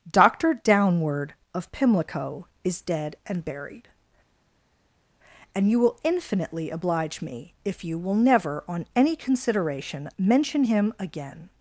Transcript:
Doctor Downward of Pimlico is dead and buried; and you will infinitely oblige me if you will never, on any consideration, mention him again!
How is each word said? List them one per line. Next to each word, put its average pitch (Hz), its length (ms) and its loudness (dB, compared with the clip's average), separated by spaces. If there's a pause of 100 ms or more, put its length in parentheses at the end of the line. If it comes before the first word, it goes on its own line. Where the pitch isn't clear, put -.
Doctor 220 460 4
Downward 170 800 2 (180)
of - 180 -8
Pimlico 156 760 0 (160)
is 180 180 -4
dead 156 340 -6 (120)
and 180 180 -6
buried; 143 440 -12 (1700)
and 196 160 2
you 240 80 4
will 240 240 4
infinitely 190 680 -2
oblige 165 520 -4
me - 400 -12
if - 200 -6
you 165 160 -4
will 190 160 -2
never, 214 520 2
on 175 280 -6
any 294 220 4
consideration, 165 1000 -2
mention 269 460 2
him 220 380 2
again! 156 500 -10 (140)